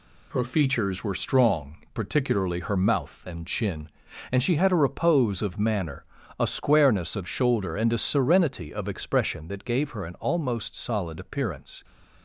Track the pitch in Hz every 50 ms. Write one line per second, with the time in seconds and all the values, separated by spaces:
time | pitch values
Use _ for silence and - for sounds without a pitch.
0 | _ - - - - - - 135 123 - - 160 147 131 - 120 104 98 92 -
1 | - 104 95 - - - - 131 127 110 92 78 71 71 76 - - _ _ -
2 | 104 - - 151 135 - 117 101 95 90 87 90 90 - 104 92 92 107 110 90
3 | 71 - - - - 92 85 82 80 - - - 117 101 82 78 76 - _ _
4 | _ - - - - - - 127 - - 170 143 185 190 180 165 147 131 - -
5 | - 170 160 139 123 104 98 - 110 95 78 95 104 113 110 101 90 78 69 -
6 | - - - - - - - - 123 - - - - - 147 151 147 135 110 95
7 | 85 - - 104 87 - - - 127 123 123 107 95 87 80 95 113 117 117 110
8 | - - - 143 127 127 170 190 185 143 - - 85 76 - 104 98 101 92 -
9 | - - - 131 110 - - 82 80 85 101 98 - - 117 131 147 143 - 110
10 | 87 85 87 - - 120 156 175 151 131 120 117 - - - - - - 117 104
11 | 90 82 80 82 - _ - 139 131 98 76 69 - - - - - - - -
12 | - _ - -